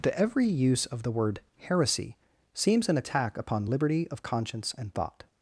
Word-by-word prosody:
The - - +1
every 235 +6 +3
use 130 - +3
of 120 -2 -8
the 120 - -1
word 110 -2 -1 0.2
heresy 175 -5 +1 0.4
seems 225 +2 +3
an 170 - +4
attack 130 -3 -1
upon 110 -1 -3
liberty 155 +6 +1
of 140 - -9
conscience 115 -2 -3
and 105 -7 -9
thought. - - -5
130 Hz, 175 wpm, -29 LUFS, 115-170 Hz, 0.4 s, an